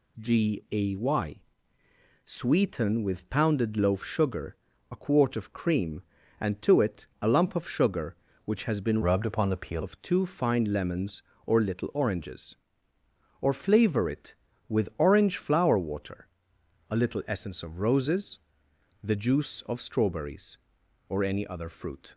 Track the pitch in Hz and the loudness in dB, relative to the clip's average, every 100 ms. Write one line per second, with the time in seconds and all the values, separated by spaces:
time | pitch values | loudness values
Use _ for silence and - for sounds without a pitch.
0 | _ - 110 117 107 104 _ 107 101 98 | _ -12 0 2 2 -2 _ -2 -2 -2
1 | 120 147 80 - _ _ _ _ _ _ | -2 -2 -4 -10 _ _ _ _ _ _
2 | _ _ - - 123 170 196 - 107 113 | _ _ 0 0 4 2 2 0 0 2
3 | 101 90 _ 139 156 147 113 107 101 98 | -2 -4 _ 2 2 2 0 2 2 2
4 | - - 147 87 69 - _ _ _ - | -4 0 0 0 -8 -12 _ _ _ -12
5 | - 147 135 110 - - 170 151 85 76 | 2 4 4 0 -8 -6 0 0 0 -6
6 | _ _ _ _ 104 104 - 170 107 - | _ _ _ _ -4 -2 4 4 4 -2
7 | - _ 107 135 180 175 - - 123 90 | -20 _ 2 2 2 -2 -6 0 0 0
8 | 76 - _ _ - 104 - 104 107 110 | -8 -10 _ _ -6 -6 -2 -2 0 2
9 | 90 95 110 110 98 92 - 82 - - | 2 2 0 0 0 -2 -4 -6 -6 -12
10 | - 180 185 - 120 120 107 101 90 87 | -2 -2 -2 -2 0 0 0 0 0 -2
11 | 98 - _ _ - 113 101 90 - 143 | -4 -8 _ _ 2 2 2 -2 -6 -2
12 | 127 90 73 - - - _ _ _ _ | -2 -2 -6 -12 -16 -18 _ _ _ _
13 | _ _ _ _ 135 135 - 214 226 131 | _ _ _ _ -2 -2 4 6 6 2
14 | 82 73 - - _ _ _ 110 104 - | -2 -4 -12 -20 _ _ _ 0 0 2
15 | 170 208 202 - - 151 175 107 80 76 | 4 6 4 0 0 2 4 2 0 -8
16 | - - - _ _ _ _ _ _ 113 | -10 -20 -20 _ _ _ _ _ _ -2
17 | 120 104 - 101 104 92 82 85 107 135 | 0 -2 -6 -6 -6 -8 -10 -2 2 2
18 | 131 185 196 - _ _ _ _ _ _ | 2 -2 -4 -10 _ _ _ _ _ _
19 | 101 104 113 139 147 - - 120 - - | -4 -2 2 0 0 -8 -6 -8 -4 0
20 | 104 85 73 76 - - _ _ _ _ | 0 -2 -8 -8 -12 -14 _ _ _ _
21 | _ 95 98 98 104 87 82 - 87 67 | _ -2 -2 -2 -4 -8 -10 -10 -10 -10
22 | - | -16